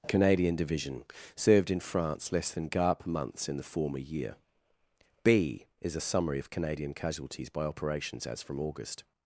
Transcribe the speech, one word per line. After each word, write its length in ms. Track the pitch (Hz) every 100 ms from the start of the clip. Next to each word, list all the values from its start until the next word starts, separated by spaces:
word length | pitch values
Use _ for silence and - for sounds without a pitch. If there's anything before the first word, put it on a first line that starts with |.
| -
Canadian 480 | 98 98 95 87
Division 500 | 82 78 80 71 64 - - -
served 340 | - - 104 90
in 100 | 90
France 520 | - 92 80 - -
less 200 | 87 -
than 180 | - 80
garp 360 | 92 87 87
months 420 | 87 80 64 - -
in 100 | 71
the 60 |
former 360 | - 85 76 67
year; 360 | 69 78 62 - _ _ _ _ _ _ _ _
"B" 440 | 113 113 78 53 - _
is 140 | 92
a 60 | 78
summary 400 | - 92 82 69
of 120 | -
Canadian 420 | - 78 76 71
casualties 560 | - 85 76 67 - -
by 160 | 76
operations 640 | 76 73 76 76 - 62 65
as 160 | 58
from 180 | - 69
August. 440 | 78 73 53 - _ _